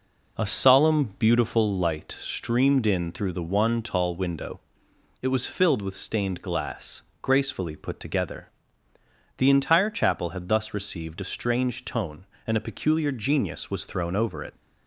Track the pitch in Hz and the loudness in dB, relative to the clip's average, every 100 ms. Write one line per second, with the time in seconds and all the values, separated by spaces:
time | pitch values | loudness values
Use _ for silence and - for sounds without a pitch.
0 | _ _ _ - 107 - 135 131 156 156 | _ _ _ -4 0 4 6 6 6 2
1 | 120 - 110 117 113 117 107 95 87 78 | 0 2 4 4 4 2 2 2 0 -2
2 | - - - - - 120 135 139 107 92 | -8 -10 -8 -8 -2 2 4 4 2 2
3 | 85 - 98 87 82 98 113 117 110 92 | -2 -2 -2 -2 0 2 2 0 0 0
4 | 90 87 87 82 76 - _ _ _ _ | 0 0 -2 -2 -6 -10 _ _ _ _
5 | _ _ 131 131 - - 180 123 98 - | _ _ -2 0 -2 2 2 2 -2 -4
6 | - 110 95 90 92 82 71 62 - - | -2 0 0 -2 -2 -2 -2 -8 -12 -16
7 | _ _ - 135 135 - 85 78 - - | _ _ 0 2 2 -4 -6 -6 -8 -8
8 | 82 92 87 71 - _ _ _ _ _ | -4 -2 -2 -8 -14 _ _ _ _ _
9 | _ _ _ - 131 139 - 165 208 214 | _ _ _ 0 4 4 4 2 2 0
10 | 101 87 87 90 90 110 - 104 - 85 | 0 0 -4 -4 0 0 0 -6 -6 -6
11 | 80 82 - - 120 120 127 - - 123 | -8 -6 -8 -4 -2 0 -2 -4 -6 -4
12 | 85 76 - _ - 113 110 - 151 160 | -4 -8 -18 _ -2 -2 -2 -4 -2 0
13 | 147 127 104 147 92 78 - 95 - 95 | -2 -4 -2 0 0 -6 -6 -6 -4 -4
14 | 87 95 113 80 71 _ _ _ | -2 0 -2 -4 -10 _ _ _